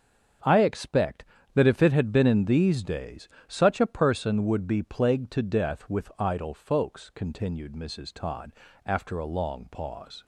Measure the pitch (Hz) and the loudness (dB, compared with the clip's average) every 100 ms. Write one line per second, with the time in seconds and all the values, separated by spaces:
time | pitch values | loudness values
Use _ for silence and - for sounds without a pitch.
0 | _ _ _ _ 131 190 190 - - 131 | _ _ _ _ 2 4 4 -2 -2 0
1 | 80 - - _ _ 139 131 123 165 143 | 0 -6 -20 _ _ 4 4 6 4 4
2 | 120 120 131 110 95 131 190 143 90 69 | 2 4 4 4 4 4 4 0 -4 -6
3 | 64 - - - _ - 185 - 233 - | -8 -16 -20 -20 _ 2 2 4 -2 2
4 | 147 120 113 107 104 110 92 107 - - | 2 2 0 0 0 -2 0 -2 -4 -2
5 | 123 131 120 - 107 110 82 - - 101 | 0 0 -2 -4 -2 -2 -2 -6 -6 -6
6 | - - 101 90 80 73 _ 147 87 - | -6 -4 -4 -2 -6 -12 _ -2 -2 -8
7 | - - 90 - 95 82 73 78 80 - | -20 -8 -8 -6 -6 -6 -10 -10 -12 -12
8 | - - 87 69 - _ - _ - 98 | -16 -10 -8 -8 -12 _ -20 _ -6 -6
9 | - 87 78 87 80 65 62 - 76 - | -4 -8 -6 -4 -6 -8 -14 -12 -12 -12
10 | - - | -18 -20